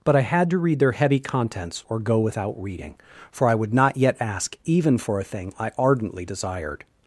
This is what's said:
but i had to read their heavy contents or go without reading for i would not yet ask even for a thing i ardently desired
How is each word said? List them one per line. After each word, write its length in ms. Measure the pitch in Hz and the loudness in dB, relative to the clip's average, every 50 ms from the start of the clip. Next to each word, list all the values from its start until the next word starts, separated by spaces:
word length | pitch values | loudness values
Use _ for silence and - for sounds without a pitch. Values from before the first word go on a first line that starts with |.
| _ | _
but 120 | 156 143 | 4 4
i 60 | 139 | 4
had 280 | 127 - 170 175 180 175 | 2 2 2 2 2 2
to 80 | 180 | 2
read 220 | 185 170 170 156 135 | 0 2 0 2 4
their 140 | 143 131 120 | 2 2 4
heavy 260 | - 147 139 139 135 | 2 2 2 2 0
contents 640 | 135 - - 131 117 110 - 101 87 85 - - - - | 0 -2 -2 -2 -2 -2 -4 -8 -10 -10 -12 -14 -8 -6
or 100 | 113 113 | -6 -4
go 200 | 107 117 113 113 | 0 2 2 2
without 400 | 110 110 - 110 98 104 - - | 2 0 -2 -4 -6 -6 -6 -8
reading 340 | 92 98 90 85 - 76 - _ _ - - - - - | -10 -10 -10 -10 -12 -14 -16 _ _ -20 -20 -20 -20 -20
for 160 | - - 131 | -2 2 2
i 60 | 117 113 | 2 4
would 200 | 110 110 104 113 | 2 0 0 2
not 240 | 131 135 139 - | 4 4 2 2
yet 180 | 131 131 131 120 - | 2 2 2 2 0
ask 360 | 123 110 101 92 - - - _ _ | -4 -4 -4 -6 -8 -8 -10 _ _
even 340 | 160 165 175 156 160 127 | 0 0 2 4 2 2
for 220 | 110 - - 104 98 | 2 0 -2 -4 -4
a 40 | 95 | -4
thing 280 | - - 104 90 98 - - | -6 -8 -10 -10 -10 -8 -8
i 120 | 110 113 _ | -8 -6 _
ardently 480 | - 127 131 139 123 110 90 - 92 90 | 0 2 2 2 2 0 -6 -8 -10 -10
desired 600 | 92 98 - - 95 92 90 80 76 71 - - _ _ _ _ | -10 -8 -6 -6 -6 -6 -6 -6 -8 -10 -12 -16 _ _ _ _